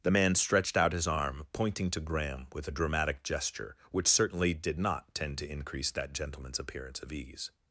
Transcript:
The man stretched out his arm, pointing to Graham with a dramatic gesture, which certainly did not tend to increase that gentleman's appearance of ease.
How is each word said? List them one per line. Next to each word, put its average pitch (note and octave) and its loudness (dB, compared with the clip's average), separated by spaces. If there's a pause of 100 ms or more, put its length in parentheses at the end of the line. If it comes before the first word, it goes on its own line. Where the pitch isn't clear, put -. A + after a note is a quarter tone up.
The F#2 4
man F#2+ 6
stretched - 2
out E2 6
his E2 0
arm, D2+ -2
pointing G2+ 0
to F2 -2
Graham D2+ -2
with C#2+ -6
a - -4
dramatic D#2 0
gesture, - -4 (160)
which F#2 2
certainly F2+ 4
did D#2+ -2
not F#2 -2
tend C#2+ -4
to D2 -6
increase C#2 -4
that C2+ -4
gentleman's C#2 -6
appearance C2 -8
of B1+ -10
ease. B1+ -10 (200)